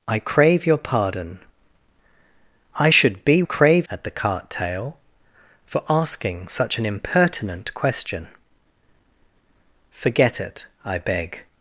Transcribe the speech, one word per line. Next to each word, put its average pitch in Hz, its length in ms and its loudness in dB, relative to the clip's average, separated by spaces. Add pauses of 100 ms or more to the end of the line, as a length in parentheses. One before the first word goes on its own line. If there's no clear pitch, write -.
"I 110 120 -2
crave 160 460 4
your 160 120 4
pardon. 92 600 -4 (1400)
I 156 140 4
should 110 360 2
be 165 180 4
crave 165 460 4
at - 140 -10
the 107 60 -8
cart 92 400 -4
tail 92 480 -6 (680)
for - 220 -4
asking 98 600 -2
such - 300 -2
an 113 80 -2
impertinent 104 880 -2
question. 87 540 -4 (1600)
Forget - 480 0
it, - 280 -10 (160)
I 92 140 -4
beg." 87 480 -6 (160)